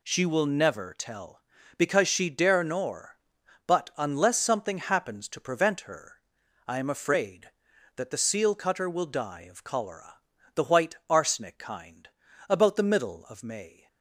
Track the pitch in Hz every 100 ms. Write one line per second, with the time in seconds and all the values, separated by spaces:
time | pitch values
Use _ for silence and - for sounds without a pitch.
0 | - - 180 160 147 143 156 107 90 -
1 | - 107 90 - _ _ - - 175 196
2 | 190 - 180 135 175 185 160 175 160 85
3 | - - _ _ _ _ - 170 - -
4 | 147 139 214 233 - 220 208 185 - 190
5 | 127 104 - - - 127 196 185 - 98
6 | - - _ _ _ _ - 127 135 139
7 | - 165 104 90 - _ _ _ _ -
8 | 127 131 - 202 214 202 185 185 185 170
9 | 165 139 107 87 90 90 - 131 101 -
10 | - - _ _ _ - 156 170 165 -
11 | _ 160 147 - 95 _ - 101 85 82
12 | - _ _ - - 185 208 202 202 208
13 | 113 82 - 110 113 110 85 _ _ _